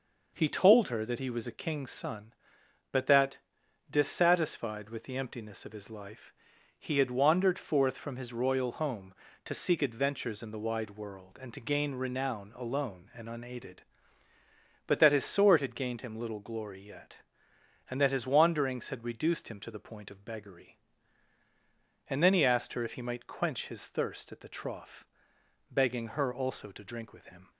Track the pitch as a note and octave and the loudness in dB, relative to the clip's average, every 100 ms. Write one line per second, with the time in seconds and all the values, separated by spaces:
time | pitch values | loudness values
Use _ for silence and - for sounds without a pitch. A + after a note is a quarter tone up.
0 | _ _ _ - D3+ - F#3 A#3+ F#3+ A#2 | _ _ _ -2 -2 6 8 8 6 -2
1 | A2 A#2+ C3 A#2 A2+ - - D3+ C3+ - | -2 -2 -2 -2 -4 -6 -4 -4 -4 -4
2 | D#3+ A2 A2 _ _ _ _ _ _ C3 | -4 -6 -12 _ _ _ _ _ _ -2
3 | B2+ C#3 C3+ - _ _ _ _ _ C#3+ | 6 6 6 -4 _ _ _ _ _ 0
4 | C#3 - F3 F3 D#3+ - A2 G#2 G2+ A2+ | 2 4 4 4 2 -2 -6 -6 -8 -10
5 | - C3 C3 A#2+ G#2+ G2 - G#2+ G2 G#2+ | -6 -6 -6 -8 -10 -10 -10 -10 -10 -10
6 | G2+ A2+ - _ _ _ _ _ - C#3+ | -12 -14 -20 _ _ _ _ _ 0 2
7 | B2+ B2 D3 F3 F#3+ - - D3 C3+ - | 2 4 4 6 4 0 0 2 2 0
8 | D3 B2+ B2 A#2+ C3 C3 B2+ - D3+ A2 | -8 -6 -6 -2 0 2 0 -2 -2 -2
9 | F#2+ - - - - D3+ - F3 B2+ A2+ | -8 -20 -20 -16 -4 -2 2 2 0 0
10 | C#3 C#3+ B2 G#2 A2+ G#2+ A2 A2+ G#2+ G2+ | -2 0 -6 -6 -8 -4 -2 -2 -4 -8
11 | G#2 G2 F#2 - C3 B2+ A2+ C#3+ D3 C3 | -10 -10 -14 -14 -10 -10 -2 0 0 -2
12 | B2+ B2+ C3+ A2 G2+ A#2+ A#2+ C3+ C3 F2+ | -2 0 -2 -2 -8 -8 -4 -2 -2 -8
13 | F#2+ A#2+ A2+ A#2 A#2+ B2 G#2 - _ _ | -16 -12 -10 -10 -8 -10 -10 -16 _ _
14 | _ _ _ _ _ _ _ _ - C#3+ | _ _ _ _ _ _ _ _ 0 6
15 | D3+ C#3+ - - G3+ E3 C3 A2+ B2+ A#2+ | 8 6 4 6 8 6 4 -4 -4 -4
16 | A#2 A2 A#2 G#2+ G#2 A2+ G#2+ F#2+ G2+ F#2 | -6 -4 -4 -6 -6 -6 -6 -10 -14 -16
17 | - - _ _ _ _ _ _ - C3 | -18 -20 _ _ _ _ _ _ -8 0
18 | C#3 C3+ A#2+ C#3+ E3 D#3 C3+ B2+ - B2 | 2 2 2 6 6 4 -2 -2 -6 -6
19 | A#2 A2+ D#3+ E3+ - G#2 A#2 G#2 - G#2+ | -6 -2 0 0 -4 -10 -8 -10 -10 -12
20 | G2+ G2+ G2+ A2 G2+ F2 F#2 _ _ _ | -12 -14 -10 -10 -10 -18 -20 _ _ _
21 | _ _ _ _ _ _ _ _ _ _ | _ _ _ _ _ _ _ _ _ _
22 | _ C#3 F3 F#3+ C3+ B2 - B2+ A#2 - | _ 2 4 6 4 2 0 -4 -4 -4
23 | B2 A#2+ - - E3+ B2+ - A2+ - - | -6 -6 -10 -4 -4 -4 -8 -8 -6 -4
24 | B2 - - - - - C3+ G2 - - | -4 -6 -12 -14 -12 -8 -8 -8 -14 -20
25 | - _ _ _ _ _ _ C3 C3 B2 | -20 _ _ _ _ _ _ 0 0 0
26 | A2+ D3 C3+ B2 C3 - G#2 G2 G2 A#2 | -6 -2 -4 -2 -4 -4 -10 -12 -10 -10
27 | A2+ F2 - F2+ F#2 | -10 -14 -18 -20 -20